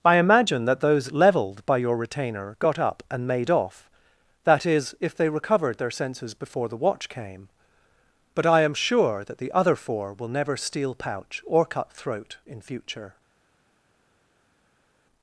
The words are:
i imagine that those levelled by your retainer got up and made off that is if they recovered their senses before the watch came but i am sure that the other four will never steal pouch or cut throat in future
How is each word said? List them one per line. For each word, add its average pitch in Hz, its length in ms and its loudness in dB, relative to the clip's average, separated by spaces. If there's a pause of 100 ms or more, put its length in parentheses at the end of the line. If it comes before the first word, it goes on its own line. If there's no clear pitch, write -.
i 175 120 6
imagine 175 500 4
that 131 140 2
those 147 320 2
levelled 143 560 2
by 135 100 2
your 120 180 0
retainer 113 600 -6
got 160 220 0
up 131 320 -2
and 123 160 -6
made 127 240 -2
off 110 360 -2 (580)
that 156 200 4
is 151 340 0
if 165 160 -4
they 160 140 0
recovered 156 480 0
their 123 140 -4
senses 131 420 -8
before 123 340 -6
the 113 100 -8
watch 151 300 -2
came 98 420 -14 (880)
but 160 100 0
i 165 160 6
am 147 120 2
sure 123 500 0
that - 140 -14
the 135 120 -6
other 170 240 2
four 104 380 -6
will 113 160 -10
never 139 280 -4
steal 135 380 -6
pouch - 500 -10
or 160 200 2
cut - 260 -6
throat - 460 -10 (100)
in 123 140 -16
future 110 540 -12 (2000)